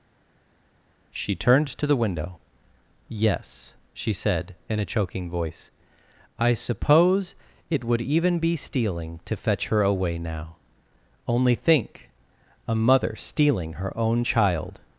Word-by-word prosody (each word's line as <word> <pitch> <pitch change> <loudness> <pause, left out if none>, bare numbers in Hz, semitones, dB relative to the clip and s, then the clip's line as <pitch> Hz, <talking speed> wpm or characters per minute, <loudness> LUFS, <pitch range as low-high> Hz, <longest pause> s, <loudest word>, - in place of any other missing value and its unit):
She - - -2
turned 135 +5 +4
to 140 +2 -4
the 145 0 +3
window. 90 - -3 0.7
"Yes," 110 -5 -2 0.2
she - - -2
said, 90 0 -1
in 110 - -1
a 105 - -1
choking 95 -5 -3
voice, 85 -2 -5 0.7
"I 120 +1 +4
suppose 175 - +3 0.3
it 145 -7 -1
would 120 0 +1
even 165 +8 +1
be 165 +1 +1
stealing 85 - -3
to - - -3
fetch - - -1
her 105 -2 +2
away 95 -4 0
now. 80 0 -7 0.7
Only 120 +1 +3
think! 155 - +1 0.6
A 115 - -1
mother 115 0 +3
stealing 125 - +1
her 95 +5 -6
own 115 +1 +1
child! 100 -9 0
115 Hz, 130 wpm, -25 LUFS, 90-135 Hz, 0.7 s, turned